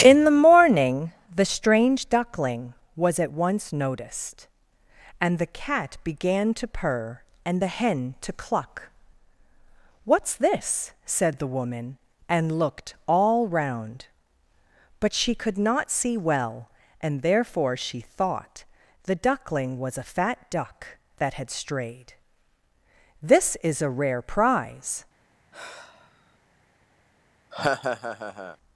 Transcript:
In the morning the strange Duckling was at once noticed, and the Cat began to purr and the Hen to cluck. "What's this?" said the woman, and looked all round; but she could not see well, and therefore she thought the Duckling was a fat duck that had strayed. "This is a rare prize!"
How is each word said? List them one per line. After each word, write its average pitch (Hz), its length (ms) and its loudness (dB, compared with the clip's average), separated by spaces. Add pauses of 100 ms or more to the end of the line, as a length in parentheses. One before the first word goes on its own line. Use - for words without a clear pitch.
In 277 220 10
the 302 80 6
morning 262 800 6 (200)
the 185 140 2
strange 233 640 2
Duckling 127 640 -2 (220)
was 175 240 0
at 160 120 0
once 175 400 -2
noticed, 135 760 -6 (760)
and 175 160 2
the 165 80 -2
Cat - 580 -6
began 190 520 -2
to - 100 -8
purr 123 540 -4 (260)
and 180 160 0
the 190 80 0
Hen 147 540 -2
to - 100 -8
cluck. - 520 -6 (1200)
"What's 311 300 2
this?" - 580 -2 (100)
said 160 340 -2
the 135 140 -6
woman, 123 460 -6 (320)
and 160 280 0
looked - 360 -4 (160)
all 220 360 2
round; 131 600 -4 (960)
but 208 100 0
she - 220 -2
could 202 240 -4
not 214 320 0
see 240 260 -2
well, 127 540 -2 (320)
and 147 200 -4
therefore 165 540 0
she - 240 -10
thought - 640 -6 (400)
the 190 120 -2
Duckling 143 640 -2
was 131 200 -8
a - 160 -14
fat 208 360 -4
duck - 460 -8 (220)
that 143 160 -2
had 131 160 -10
strayed. 123 640 -10 (1080)
"This 185 340 4
is 160 260 -4
a 143 80 -2
rare 127 320 -2
prize!" 156 840 -2 (3750)